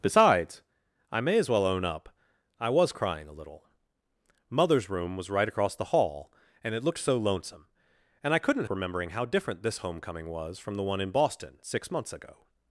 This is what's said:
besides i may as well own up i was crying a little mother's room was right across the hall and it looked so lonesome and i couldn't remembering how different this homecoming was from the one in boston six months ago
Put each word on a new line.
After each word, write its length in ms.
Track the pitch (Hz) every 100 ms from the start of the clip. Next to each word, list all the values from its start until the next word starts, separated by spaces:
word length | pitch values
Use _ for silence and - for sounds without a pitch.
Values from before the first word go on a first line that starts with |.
besides 600 | 202 214 214 92 82 - _ _ _ _ _
i 100 | 113
may 160 | 131 226
as 120 | 143
well 160 | 110
own 200 | 95 92
up 240 | 90 78 - _ _ _ _ _
i 100 | 117
was 220 | 143 175
crying 360 | - 101 78 76
a 60 |
little 320 | 76 73 76 _ _ _ _ _ _ _ _ _
mother's 400 | 123 170 143 92
room 260 | 92 87
was 140 | 92 92
right 180 | 98 110
across 280 | - 101
the 100 | -
hall 460 | - 165 92 73 73 _ _ _
and 100 | 113
it 100 | 113
looked 160 | 143 -
so 180 | - 127
lonesome 500 | 107 92 - 85 _ _ _ _ _ _
and 100 | 147
i 60 | 160
couldn't 260 | - 285 117
remembering 420 | 95 90 90 87
how 140 | 104
different 380 | 120 196 165 90
this 160 | 104 -
homecoming 480 | 92 85 90 82 82
was 320 | 82 80 92
from 160 | -
the 80 | 101
one 160 | 98 98
in 120 | 95
boston 480 | 131 147 - 73 65
six 280 | - 127 -
months 220 | 160 -
ago 360 | 80 - - _ _ _